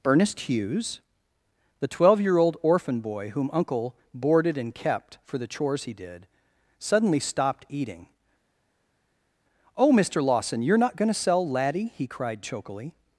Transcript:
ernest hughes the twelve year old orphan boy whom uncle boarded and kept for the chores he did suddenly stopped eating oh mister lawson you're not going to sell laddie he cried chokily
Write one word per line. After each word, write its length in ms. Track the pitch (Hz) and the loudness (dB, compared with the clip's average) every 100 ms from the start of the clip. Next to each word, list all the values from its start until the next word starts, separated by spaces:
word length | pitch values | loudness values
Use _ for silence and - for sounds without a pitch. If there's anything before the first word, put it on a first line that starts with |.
ernest 360 | 135 143 208 - | 4 4 2 -2
hughes 580 | - 117 101 180 226 - _ _ _ _ _ _ _ _ | -4 -4 -2 -6 -6 -12 _ _ _ _ _ _ _ _
the 80 | 135 | -8
twelve 320 | - 175 214 | 4 6 6
year 180 | 196 175 | 4 4
old 200 | 170 160 | 2 2
orphan 380 | 156 175 - 120 | 2 2 0 -6
boy 280 | 110 104 104 | -4 -8 -6
whom 220 | 143 135 | -6 -4
uncle 420 | 127 123 123 120 _ _ | -2 -2 -4 -6 _ _
boarded 420 | 127 139 160 170 143 | -6 2 2 2 -4
and 160 | 117 | -8
kept 460 | - 160 107 _ - | -6 -4 -4 _ -20
for 120 | _ 135 | _ -10
the 100 | 117 | -8
chores 360 | - 143 139 | -6 -4 -4
he 100 | - | -8
did 340 | 98 90 87 92 _ _ _ _ _ | -12 -16 -16 -20 _ _ _ _ _
suddenly 400 | - 208 220 147 | 0 2 4 0
stopped 480 | - - 135 - - | -2 -2 -4 -4 -10
eating 380 | 143 120 85 87 _ _ _ _ _ _ _ _ _ _ _ _ _ _ _ _ - | -8 -8 -10 -20 _ _ _ _ _ _ _ _ _ _ _ _ _ _ _ _ 2
oh 160 | 277 | 6
mister 300 | 247 175 170 | 6 4 0
lawson 400 | 135 120 - 117 | 2 2 0 -2
you're 160 | 127 220 | 2 4
not 160 | 240 | 2
going 140 | - 220 | 0 0
to 60 | |
sell 340 | 202 - 180 175 | 0 2 2 2
laddie 440 | 127 135 165 226 - | 0 0 -2 -6 -6
he 100 | 127 | -8
cried 360 | - 120 110 | -6 -8 -8
chokily 500 | - 113 - 101 139 _ _ | -10 -10 -10 -12 -14 _ _